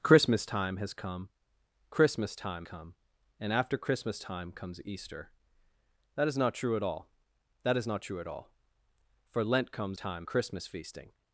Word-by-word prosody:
Christmas 130 -9 +9
time 95 -3 -1
has 100 0 -5
come, 95 0 -7 0.6
Christmas 135 -10 +5
time 85 -4 -6
come, 85 0 -13 0.4
And 105 +1 -1
after 130 +2 +3
Christmas 125 -6 -1
time 90 -1 -7
comes 90 -2 -10
Easter. 100 -2 -9 0.8
That 145 +1 +3
is 145 - 0
not 125 -3 +4
true 120 -3 0
at 105 - -1
all, - - -3 0.5
That 125 0 +4
is 120 -1 -2
not 105 -2 -1
true 95 -3 -6
at - - -7
all, - - -10 0.8
For 115 - +1
Lent 125 +3 +3
comes 95 -3 -5
time 90 -3 -6
Christmas - - -1
feasting. - - -11
105 Hz, 165 wpm, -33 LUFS, 95-125 Hz, 0.8 s, Christmas